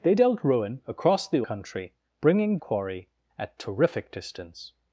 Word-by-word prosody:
They 175 Hz, +4 st, +5 dB
dealt 250 Hz, -1 st, +4 dB
ruin 125 Hz, -3 st, 0 dB
across 195 Hz, +3 st, +2 dB
the 195 Hz, -, +1 dB
country, 95 Hz, -4 st, -8 dB, 0.3 s
bringing 205 Hz, +6 st, +4 dB
quarry 95 Hz, -, -5 dB, 0.3 s
at -, -, -9 dB
terrific -, -, -1 dB
distance. 85 Hz, -4 st, -13 dB
130 Hz, 135 wpm, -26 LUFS, -, 0.3 s, They